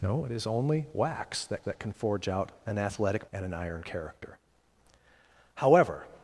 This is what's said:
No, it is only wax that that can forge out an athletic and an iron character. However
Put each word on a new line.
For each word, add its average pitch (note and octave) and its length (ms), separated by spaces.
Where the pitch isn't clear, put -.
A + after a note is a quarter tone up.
No, A#2+ 240
it B2 60
is A2 160
only C#3 460
wax - 520
that - 180
that - 180
can G#2+ 140
forge G#2 340
out F#2+ 240
an G#2 140
athletic G2+ 540
and G2 120
an F#2 100
iron E2+ 300
character. - 540
However C3+ 520